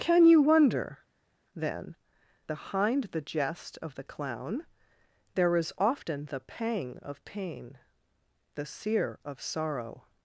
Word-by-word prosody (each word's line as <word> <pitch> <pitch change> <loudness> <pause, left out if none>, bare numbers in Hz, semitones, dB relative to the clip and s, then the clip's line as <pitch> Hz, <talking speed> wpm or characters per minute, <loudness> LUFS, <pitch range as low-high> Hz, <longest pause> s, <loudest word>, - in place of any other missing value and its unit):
Can 340 0 +7
you 330 -2 +11
wonder, 305 -1 +5 0.6
then, - - -5 0.5
behind 200 - -1
the 160 - -2
jest 155 +1 -4
of 160 -5 -9
the 135 - -9
clown 140 - -6 0.7
there 175 -2 +3
is 165 -1 -1
often 170 - 0
the 140 -2 -5
pang 205 - -5
of 145 0 -11
pain, 170 - -9 0.8
the 145 - -5
sear 215 +8 -2
of 145 -2 -9
sorrow? 150 -7 -4
165 Hz, 125 wpm, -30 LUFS, 145-225 Hz, 0.8 s, you